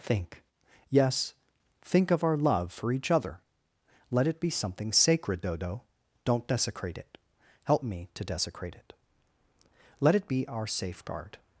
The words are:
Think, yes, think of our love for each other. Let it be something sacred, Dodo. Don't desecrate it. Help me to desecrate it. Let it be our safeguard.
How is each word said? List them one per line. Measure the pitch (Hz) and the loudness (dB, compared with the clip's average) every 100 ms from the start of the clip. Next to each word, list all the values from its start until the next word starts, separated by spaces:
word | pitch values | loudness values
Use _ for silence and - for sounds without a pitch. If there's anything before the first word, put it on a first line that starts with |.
Think, | - 107 90 - _ _ _ - _ | 0 -2 -2 -16 _ _ _ -20 _
yes, | 135 131 127 - _ _ _ _ _ | 2 4 0 -6 _ _ _ _ _
think | - 185 180 | 2 2 4
of | 170 | 2
our | 165 | 2
love | 151 147 95 90 | 2 4 2 0
for | - 117 | -4 -2
each | 131 - | -2 2
other. | 165 - - _ _ _ _ _ _ _ | 2 0 -12 _ _ _ _ _ _ _
Let | 123 143 | 2 2
it | 160 | 0
be | 175 | -4
something | - 101 95 110 | -2 -6 -4 -2
sacred, | - - 165 - 90 | 2 4 4 2 -2
Dodo. | 92 85 90 101 _ _ _ _ | -2 -4 -6 -8 _ _ _ _
Don't | - 120 - | -2 -2 0
desecrate | 127 - - - - | -2 -2 -4 -8 -8
it. | - - _ _ _ _ - | -16 -20 _ _ _ _ 0
Help | 147 | 0
me | 123 87 92 | 0 -8 -12
to | - | -10
desecrate | 98 78 - - 87 - | -6 -4 -6 -8 -12 -12
it. | _ - _ _ _ _ _ _ _ _ - _ | _ -20 _ _ _ _ _ _ _ _ -20 _
Let | 143 | 4
it | 202 - | 4 0
be | 131 127 | -4 -2
our | 117 110 | -4 -4
safeguard. | - 95 85 - 85 95 - _ _ | -4 -6 -8 -10 -10 -12 -20 _ _